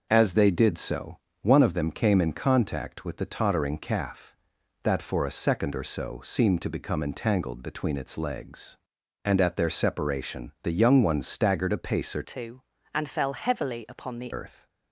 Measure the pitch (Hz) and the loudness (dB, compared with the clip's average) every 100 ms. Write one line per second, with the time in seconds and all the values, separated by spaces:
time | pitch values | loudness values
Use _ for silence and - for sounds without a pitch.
0 | _ 113 107 90 104 87 113 82 - 71 | _ 4 4 6 4 6 2 2 -4 -4
1 | 82 85 _ _ 101 143 117 85 80 - | -6 -14 _ _ 4 6 6 2 -2 0
2 | 110 101 82 - 139 131 104 76 67 - | 4 4 4 0 2 2 2 -4 -8 -10
3 | 87 - 92 - 107 87 71 76 - 107 | -10 -6 -8 -2 0 0 0 -4 -4 -4
4 | 71 - - _ _ _ _ _ 110 92 | -4 -10 -20 _ _ _ _ _ -2 -2
5 | - 90 69 - - 127 76 67 67 - | 0 -2 -2 -2 -2 0 -2 -4 -6 -6
6 | 62 60 - - 110 87 - 76 - 85 | -6 -8 -6 2 4 4 0 -6 -4 -2
7 | 73 - 113 98 64 60 69 - 85 71 | -2 -2 0 0 -2 -8 -10 -4 -2 -2
8 | 65 - 78 60 57 - - - _ _ | -6 -6 -4 -6 -10 -14 -16 -16 _ _
9 | _ _ - 98 90 - 82 - 104 - | _ _ 0 2 2 2 0 2 0 0
10 | 73 69 - 67 62 _ 87 85 113 135 | -2 -2 -6 -10 -10 _ -4 2 6 6
11 | 92 76 65 - 104 92 90 92 - 98 | 4 2 -2 0 0 2 -2 -2 -2 -2
12 | - 76 - 131 117 127 _ _ _ 147 | -2 -6 -8 -10 -10 -12 _ _ _ -6
13 | 151 - 139 135 - - 135 120 - 120 | -4 -2 -2 -2 -2 0 -2 -4 -10 -10
14 | 131 120 123 - - - _ _ _ | -8 -8 -6 -8 -10 -18 _ _ _